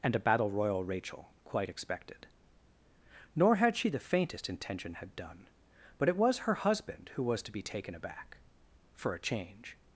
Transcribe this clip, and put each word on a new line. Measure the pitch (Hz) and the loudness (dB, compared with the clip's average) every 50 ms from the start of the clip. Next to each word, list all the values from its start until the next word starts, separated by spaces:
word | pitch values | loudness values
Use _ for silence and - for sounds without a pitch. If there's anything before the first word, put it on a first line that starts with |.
| - | 2
And | 139 113 | 2 0
a | 110 | 2
battle | - 117 110 117 110 104 | 4 4 4 4 4 0
royal | 98 104 104 104 98 92 92 | 2 2 2 2 2 0 -2
Rachel | 90 95 92 - - - - - - _ _ _ | -2 -4 -4 -4 -8 -14 -14 -16 -20 _ _ _
quite | - - 110 98 92 | -4 -2 -2 -2 -2
expected; | 90 - - - 90 - - - - - - - _ _ _ _ _ - _ _ _ _ _ _ - _ _ - - - - - _ | -6 -12 -6 -6 -6 -6 -6 -16 -16 -16 -18 -20 _ _ _ _ _ -20 _ _ _ _ _ _ -20 _ _ -20 -20 -20 -20 -6 _
nor | 151 175 214 233 | 4 6 6 6
had | 185 226 233 226 | 6 6 4 4
she | - - | 2 0
the | 220 143 127 | 0 0 -2
faintest | - - - 180 180 170 - - - - | -2 0 2 2 2 0 -2 -8 -6 -6
intention | 92 - - - 98 90 - 87 85 | -6 -6 -6 -6 -6 -6 -6 -8 -10
had | - 92 95 - | -10 -12 -12 -10
done; | - 90 - 80 87 - - _ _ - _ _ - - - - _ | -12 -12 -12 -14 -18 -20 -20 _ _ -20 _ _ -20 -20 -20 -2 _
but | 139 156 | 2 2
it | 180 | 4
was | 190 214 247 254 - - - | 4 4 4 4 2 0 -2
her | 202 | -2
husband | - - 196 220 - - - - - - - - | 2 4 2 2 2 -2 -10 -12 -12 -14 -10 -4
who | - 127 | -2 0
was | 120 117 107 - | 0 0 0 -2
to | - | -6
be | - 104 | -8 -8
taken | - - - 104 - - 85 | -8 -4 -6 -6 -6 -6 -10
aback, | 82 78 - - - - - - - - - _ _ - _ - - _ _ _ | -8 -10 -10 -10 -12 -14 -16 -18 -20 -20 -20 _ _ -20 _ -20 -20 _ _ _
for | - - 120 90 | -4 -4 -4 -4
a | 85 | -2
change. | - - 139 107 90 87 95 107 120 - - _ _ _ _ | -4 -4 -4 -4 -4 -8 -14 -16 -16 -18 -18 _ _ _ _